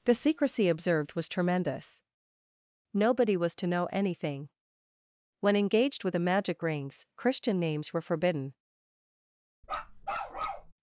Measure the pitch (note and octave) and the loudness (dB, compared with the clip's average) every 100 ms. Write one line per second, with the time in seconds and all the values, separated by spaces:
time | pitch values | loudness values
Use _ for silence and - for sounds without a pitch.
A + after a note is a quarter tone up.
0 | - A#3 D4 D#4 C#4 - F#3 D#3+ F3+ D#3+ | 4 4 2 2 0 2 2 2 2 0
1 | D3 - - - F3 F3+ D#3 C3+ - - | 0 -6 -4 0 2 2 0 -4 -8 -12
2 | _ _ _ _ _ _ _ _ _ G3 | _ _ _ _ _ _ _ _ _ 2
3 | G#3+ B3 A3+ F#3 E3+ - F3+ F3 F3+ F#3+ | 2 4 2 2 0 0 -2 0 -2 -2
4 | G3 E3+ D#3 C#3 D3 _ _ _ _ _ | -2 -2 -6 -6 -12 _ _ _ _ _
5 | _ _ _ _ G3+ G#3 G3+ A3 C#4 - | _ _ _ _ 2 4 4 4 2 0
6 | F#3 E3+ F3+ F#3+ G3+ E3+ E3 D3+ C#3 - | -2 0 2 2 0 -4 -4 -4 -6 -10
7 | - - B3 C4+ - F#3+ E3 D3+ D3+ E3 | -14 -4 -2 0 -2 0 0 -2 -4 -6
8 | - E3 F3+ D#3 C3+ - _ _ _ _ | -2 0 0 0 -6 -12 _ _ _ _
9 | _ _ _ _ _ _ - - - - | _ _ _ _ _ _ -10 -8 -8 -14
10 | - - - - C6+ - - _ | -8 -8 -8 -8 -8 -8 -16 _